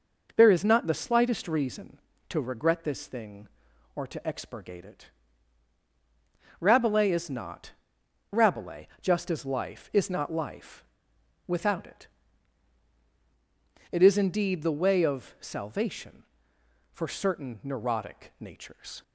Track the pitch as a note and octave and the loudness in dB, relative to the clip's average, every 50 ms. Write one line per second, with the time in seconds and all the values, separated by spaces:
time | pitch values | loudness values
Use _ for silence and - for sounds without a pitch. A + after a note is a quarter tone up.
0 | _ _ _ _ _ _ - - A3+ A3+ F#3 D#3+ F3 G#3+ A3 A3 - E3 D3+ - | _ _ _ _ _ _ 6 8 8 8 8 6 6 4 4 4 4 0 -4 -4
1 | - - A#3 A#3 A#3+ A#3 A3+ - - F3+ D#3+ D#3 C#3+ B2+ G#2+ G#2+ G2 F#2+ - - | -2 0 2 2 4 2 0 -4 -2 -2 -2 0 0 -2 -4 -10 -14 -16 -18 -20
2 | _ _ _ _ _ _ - D#3+ B2 A#2+ B2+ A2 C#3 E3 E3 E3 - D#3 C#3 - | _ _ _ _ _ _ -4 -4 -2 -2 -6 0 2 2 2 2 -2 -6 -6 -6
3 | - - - B2 A2 G#2+ G2+ G2+ G#2+ - _ _ _ _ _ _ _ _ _ - | -10 -10 -10 -10 -10 -10 -12 -16 -18 -20 _ _ _ _ _ _ _ _ _ -10
4 | C3+ - - D3+ - D#3+ D3 - - _ - A2 F#2+ - F2+ F2 F2+ G#2 G#2 _ | -8 -8 -10 -6 -6 -6 -6 -6 -12 _ -12 -12 -10 -12 -14 -14 -14 -18 -20 _
5 | - - _ _ _ _ _ _ _ _ _ _ _ _ _ _ _ _ _ _ | -20 -20 _ _ _ _ _ _ _ _ _ _ _ _ _ _ _ _ _ _
6 | _ _ _ _ _ _ _ _ _ - - _ E3+ F#3+ A#3 B3+ A3+ A3 G#3 G#3+ | _ _ _ _ _ _ _ _ _ -20 -14 _ 4 4 4 6 4 2 2 2
7 | G#3+ G3+ F3 E3+ - - C#3 A#2+ F#2+ E2+ - - - - - _ _ _ _ _ | 2 2 0 0 -2 -4 -6 -6 -6 -8 -10 -12 -16 -20 -20 _ _ _ _ _
8 | _ _ _ _ _ _ G3 A3 A3+ G3+ C3+ A#2 F#2 F2 D#2 D2+ D#2 - - _ | _ _ _ _ _ _ 2 4 4 4 4 0 -10 -10 -12 -14 -14 -18 -20 _
9 | - F#3 F3 E3+ - - E3 C#3+ - C3+ C3+ B2 F#2+ F2 - - - - - G#3 | 0 0 0 0 0 -4 -6 -4 -4 -4 -2 -2 -4 -6 -8 -14 -16 -2 0 0
10 | F#3 - F3+ E3+ D3 - D#3+ D#3+ D3 G#2 D#2 - - - - - _ _ _ _ | 0 0 -4 -4 -4 -4 -4 -6 -6 -6 -10 -14 -16 -20 -20 -20 _ _ _ _
11 | _ _ _ _ _ _ _ _ _ - F3 F3 - G#3 G3 E3+ - - - _ | _ _ _ _ _ _ _ _ _ -4 -4 0 0 0 -2 -2 -6 -16 -20 _
12 | - _ _ _ _ _ _ _ _ _ _ _ _ _ _ _ _ _ _ _ | -20 _ _ _ _ _ _ _ _ _ _ _ _ _ _ _ _ _ _ _
13 | _ _ _ _ _ _ _ _ _ _ _ _ _ _ _ - - _ - F3 | _ _ _ _ _ _ _ _ _ _ _ _ _ _ _ -20 -14 _ 4 8
14 | F3+ G3 F#3 G3+ G3 F#3 D#3 G#3+ G3+ G3 F#3 D#3+ D3 E3 D3 D3 F3 G3 G3 F#3 | 8 8 8 6 0 0 0 0 0 0 -2 -2 -2 -2 0 2 2 2 4 4
15 | E3+ D3 C#3 C3 - - - _ - - - C#3 G2+ G#2+ A2+ G3 A#3 G3 - - | 2 2 0 -2 -8 -16 -20 _ -16 -10 -8 -8 -8 -6 -4 -2 -2 -2 -4 -8
16 | - - - - - _ _ _ _ _ _ _ _ _ _ _ _ _ _ - | -14 -16 -20 -20 -20 _ _ _ _ _ _ _ _ _ _ _ _ _ _ -8
17 | E3+ D3 - - - G3 F3 - C#3+ B2+ A#2 G2+ - C3+ C#3 A#2 G#2+ A#2+ A#2 A2 | -6 -6 -6 -2 -2 -2 -2 -2 -6 -10 -10 -8 -8 -6 -6 -4 -2 -2 -2 -2
18 | - F2 - _ - - _ _ A2 F#2+ E2 - - - - _ - - - - | -4 -8 -14 _ -20 -20 _ _ -12 -12 -12 -16 -18 -20 -20 _ -16 -16 -16 -16
19 | _ _ | _ _